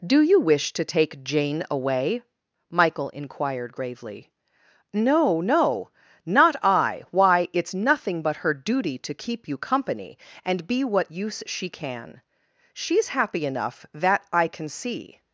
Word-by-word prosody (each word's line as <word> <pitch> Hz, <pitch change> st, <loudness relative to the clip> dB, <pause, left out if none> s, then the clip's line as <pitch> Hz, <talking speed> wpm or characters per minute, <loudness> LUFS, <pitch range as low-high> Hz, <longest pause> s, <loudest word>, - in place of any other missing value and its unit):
'Do 280 Hz, +11 st, +6 dB
you 380 Hz, +6 st, +7 dB
wish 150 Hz, -, +2 dB
to 165 Hz, -, -1 dB
take 155 Hz, -3 st, 0 dB
Jane 145 Hz, +3 st, -1 dB
away?' 135 Hz, -, -1 dB, 0.5 s
Michael 165 Hz, -4 st, +2 dB
inquired 135 Hz, -3 st, -6 dB
gravely. 120 Hz, -5 st, -10 dB, 0.6 s
'No, 245 Hz, -, +3 dB
no; 290 Hz, -, +2 dB, 0.4 s
not 330 Hz, -2 st, +6 dB
I! 195 Hz, -1 st, +3 dB
Why, 180 Hz, -2 st, +5 dB
it's 175 Hz, +1 st, -2 dB
nothing 200 Hz, -, +1 dB
but 155 Hz, -1 st, -1 dB
her -, -, 0 dB
duty 150 Hz, -, -2 dB
to 150 Hz, -, -8 dB
keep 235 Hz, -, -8 dB
you 140 Hz, -2 st, -5 dB
company 265 Hz, -, -3 dB, 0.3 s
and 185 Hz, -2 st, -2 dB
be 255 Hz, +2 st, 0 dB
what 195 Hz, -10 st, 0 dB
use 205 Hz, +5 st, -6 dB
she 185 Hz, -, -5 dB
can. 130 Hz, -8 st, -10 dB, 0.5 s
She's 395 Hz, +5 st, 0 dB
happy 215 Hz, -, -1 dB
enough, 130 Hz, -3 st, -5 dB
that 190 Hz, +6 st, +2 dB
I 170 Hz, -1 st, +4 dB
can 160 Hz, -1 st, -10 dB
see. 230 Hz, -, -8 dB
170 Hz, 145 wpm, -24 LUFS, 145-230 Hz, 0.6 s, you